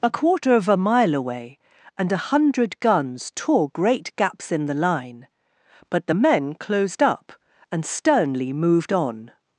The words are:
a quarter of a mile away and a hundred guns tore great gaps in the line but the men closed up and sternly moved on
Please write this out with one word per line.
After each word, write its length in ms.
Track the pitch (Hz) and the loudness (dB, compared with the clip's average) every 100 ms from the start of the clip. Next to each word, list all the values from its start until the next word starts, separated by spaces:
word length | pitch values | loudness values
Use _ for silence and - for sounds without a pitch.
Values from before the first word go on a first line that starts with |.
a 60 | 233 | -2
quarter 460 | - 320 370 262 | 0 0 2 2
of 120 | 233 185 | 2 4
a 100 | 190 | 2
mile 360 | 190 240 208 | 2 2 2
away 460 | 147 127 123 120 - _ _ - | 0 -2 -8 -12 -20 _ _ -18
and 160 | - 180 | -6 -2
a 220 | 190 - | -2 0
hundred 460 | 294 302 254 226 - | 2 2 2 -2 0
guns 520 | 233 185 135 123 - | 2 2 0 -8 -12
tore 340 | - - 285 147 | -8 0 0 0
great 420 | - 196 247 156 | 0 0 0 -4
gaps 360 | - 190 - - | -4 -4 -4 -6
in 140 | 160 | -4
the 80 | 147 | -2
line 540 | 143 180 156 123 120 127 _ _ _ _ _ - | -2 -2 -2 -6 -18 -20 _ _ _ _ _ -6
but 160 | 175 - | -6 -2
the 80 | |
men 400 | 170 311 202 139 | 2 4 2 -2
closed 480 | 156 - 202 196 - | -8 -4 -2 -2 0
up 320 | 254 139 - - _ _ _ | 0 0 -10 -20 _ _ _
and 140 | 165 | -6
sternly 680 | 156 - 311 269 147 131 127 | -6 -2 2 2 2 -2 -4
moved 400 | 143 170 170 160 | -2 2 2 2
on 380 | 190 139 110 113 _ _ | -2 -2 -6 -16 _ _